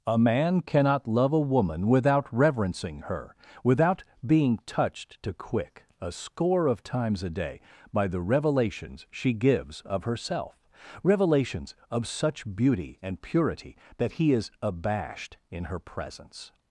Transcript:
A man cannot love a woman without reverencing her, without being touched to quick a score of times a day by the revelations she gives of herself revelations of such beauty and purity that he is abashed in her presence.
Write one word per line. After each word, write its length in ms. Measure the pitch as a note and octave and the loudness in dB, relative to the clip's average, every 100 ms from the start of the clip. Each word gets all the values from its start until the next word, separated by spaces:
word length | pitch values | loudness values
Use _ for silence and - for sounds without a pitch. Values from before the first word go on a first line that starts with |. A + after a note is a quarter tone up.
| - | 0
A 100 | A2+ | 2
man 440 | A#2 A#2+ E3 F3+ | 4 4 2 0
cannot 460 | - D3+ C#3 C#3 - | 2 2 4 0 0
love 240 | A2+ C3+ | 2 2
a 80 | D#3 | 2
woman 480 | C#3+ C3 F#2 D#2+ G#2 | 2 2 2 0 2
without 400 | C3 B2+ C#3 - | 4 4 2 0
reverencing 680 | A#2 D3 B2 F#2+ - F2+ D2 | 2 2 2 -2 -2 -8 -10
her, 340 | - E2+ - _ - - | -6 -8 -8 _ -20 -2
without 400 | A#2+ B2+ E3 F#3+ - _ | 2 4 4 2 -8 _
being 340 | A#2 D#3 C#3 A2 | 2 4 4 2
touched 560 | - - A#2 - - - | -2 -2 -2 -4 -18 -10
to 100 | - | -10
quick 500 | E2 - A2 - - _ _ | -10 -4 -4 -4 -12 _ _
a 100 | F2 | -10
score 560 | - - - E3+ F#3 D#3 | -10 -14 -4 0 2 2
of 140 | A#2 | 0
times 400 | - B2+ A#2 G2 | -4 -2 0 -2
a 80 | F2+ | -2
day 320 | E2+ D2+ B1+ - - - | -4 -6 -8 -18 -20 -4
by 140 | G#2 G2+ | 0 0
the 140 | F2+ | -2
revelations 840 | F2 C3+ D3+ C#3 A2+ - - C2+ - | 0 2 2 2 0 -4 -14 -16 -16
she 220 | - C3 | -4 -2
gives 480 | A2 C3 A2 C#2+ - | 2 2 2 -2 -16
of 240 | - G2 | -6 -4
herself 500 | A#2 A#2 - E3+ - _ _ _ - - | -2 -6 -4 -6 -6 _ _ _ -20 -2
revelations 720 | E3+ G3 F#3 D3 B2 F2+ C#2 - _ | 2 4 4 4 2 -6 -10 -16 _
of 180 | A#2 A2+ | -6 -6
such 480 | - D#3 - A2+ | -2 -4 -4 -10
beauty 420 | F#2+ C3 A2 C#2+ - | 2 2 2 -2 -10
and 200 | F#2+ F#2 | -8 -8
purity 560 | - D#3+ C#3+ D#2 - - - - | -2 0 0 -2 -12 -20 -20 -4
that 160 | A#2+ | -4
he 200 | - D#3 | 2 2
is 180 | B2 G2 _ | 4 0 _
abashed 760 | G#2+ E2+ G2+ G#2 C#3 - - - _ | -6 -2 -2 -2 -6 -12 -16 -18 _
in 160 | E2+ | -10
her 140 | E2+ F2 | -6 -8
presence. 720 | - - C#2+ - - - - _ _ | -8 -10 -10 -12 -20 -20 -20 _ _